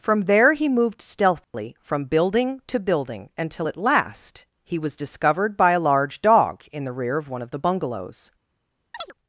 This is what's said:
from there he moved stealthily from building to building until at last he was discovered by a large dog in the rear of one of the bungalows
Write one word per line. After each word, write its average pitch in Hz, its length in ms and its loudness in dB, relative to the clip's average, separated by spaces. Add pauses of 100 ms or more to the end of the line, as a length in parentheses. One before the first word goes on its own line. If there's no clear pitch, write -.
from 214 200 2
there 208 320 6
he 302 140 0
moved 233 320 2
stealthily 147 800 -2
from 147 240 -4
building 196 640 0
to 254 100 -2
building 139 580 -2
until 160 320 -4
at - 100 -6
last 180 680 -4 (180)
he 170 140 -6
was 156 180 -4
discovered 170 640 0
by 180 140 4
a 180 80 2
large 143 420 0
dog 165 500 4
in 147 140 -6
the 127 80 -6
rear 127 240 -2
of 147 140 -6
one 123 100 -6
of 120 80 -10
the 139 100 -10
bungalows 143 720 -4 (960)